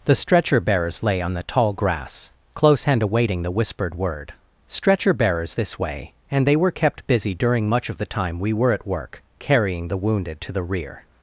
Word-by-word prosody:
The 140 Hz, -, +6 dB
stretcher 170 Hz, -7 st, +4 dB
bearers 90 Hz, -5 st, -1 dB
lay 100 Hz, -4 st, +1 dB
on 90 Hz, +1 st, -3 dB
the 85 Hz, -, -5 dB
tall 115 Hz, -2 st, +1 dB
grass 90 Hz, -, -3 dB, 0.2 s
close 150 Hz, -3 st, +5 dB
hand 130 Hz, -6 st, +3 dB
awaiting 105 Hz, -4 st, 0 dB
the 90 Hz, -, -3 dB
whispered 100 Hz, -4 st, -2 dB
word, 85 Hz, -6 st, -5 dB, 0.3 s
"Stretcher 195 Hz, 0 st, +3 dB
bearers 90 Hz, -, 0 dB
this -, -, -1 dB
way!" -, -, -6 dB, 0.2 s
and 135 Hz, -1 st, +2 dB
they 145 Hz, -, +6 dB
were 180 Hz, +4 st, +3 dB
kept 155 Hz, -3 st, -1 dB
busy 110 Hz, -6 st, +1 dB
during 120 Hz, +3 st, +1 dB
much 120 Hz, +3 st, 0 dB
of -, -, -7 dB
the -, -, -4 dB
time 85 Hz, -2 st, -4 dB
we 105 Hz, +4 st, -1 dB
were 120 Hz, +3 st, +2 dB
at 105 Hz, -, -3 dB
work, -, -, -7 dB, 0.2 s
carrying 95 Hz, -11 st, +1 dB
the 95 Hz, -, -3 dB
wounded 95 Hz, -6 st, -2 dB
to -, -, -7 dB
the 95 Hz, -2 st, -3 dB
rear. 90 Hz, -1 st, -7 dB
105 Hz, 205 wpm, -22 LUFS, 90-125 Hz, 0.3 s, The